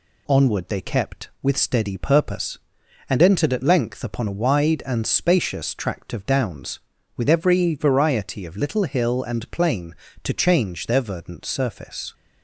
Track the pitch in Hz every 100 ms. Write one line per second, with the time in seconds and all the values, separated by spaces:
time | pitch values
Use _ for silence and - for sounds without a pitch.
0 | _ _ - 139 135 101 92 101 - 139
1 | 110 - - _ 135 135 - 117 104 95
2 | - 143 - 101 - - _ _ _ _
3 | - 127 180 196 143 127 135 175 107 -
4 | 104 - 107 98 120 143 151 156 - 117
5 | 110 - - 185 - 87 - - - -
6 | - 110 - 139 107 76 64 - _ _
7 | _ - 117 165 180 180 175 151 151 131
8 | 151 120 - - 87 92 143 214 175 127
9 | 120 123 123 117 - - 170 104 85 -
10 | - - - - - 170 101 87 - 127
11 | 110 90 - 85 - - 127 - - -
12 | - _ _ _